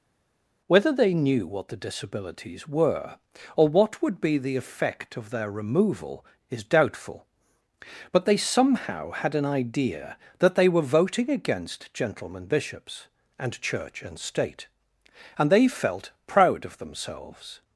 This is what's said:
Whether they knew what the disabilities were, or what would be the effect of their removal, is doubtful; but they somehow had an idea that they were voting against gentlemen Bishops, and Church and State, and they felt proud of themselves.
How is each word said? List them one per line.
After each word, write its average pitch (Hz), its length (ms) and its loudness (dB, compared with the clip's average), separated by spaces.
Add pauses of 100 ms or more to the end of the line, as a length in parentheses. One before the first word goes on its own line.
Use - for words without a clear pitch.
(680)
Whether 202 260 6
they 233 200 2
knew 135 320 2
what 95 240 -10
the 113 80 -10
disabilities 92 920 -10
were, 139 500 0 (380)
or 156 120 6
what 190 340 2
would 262 180 -2
be 151 180 2
the 131 180 -2
effect - 600 -6
of 107 140 -10
their 110 200 -6
removal, 107 760 -2 (260)
is 117 120 -8
doubtful; - 640 0 (880)
but - 140 2
they 208 100 4
somehow 196 760 0
had 147 240 -4
an 147 120 0
idea 120 720 -2 (200)
that 180 160 4
they 185 140 4
were 170 140 4
voting 175 480 2
against - 640 -4
gentlemen 92 520 -8
Bishops, - 600 -6 (300)
and 127 220 -6
Church - 440 -8
and 87 160 -14
State, - 480 -6 (680)
and 147 140 2
they 220 160 8
felt 101 460 -2 (140)
proud 151 380 4
of 90 140 -14
themselves. - 840 -14 (160)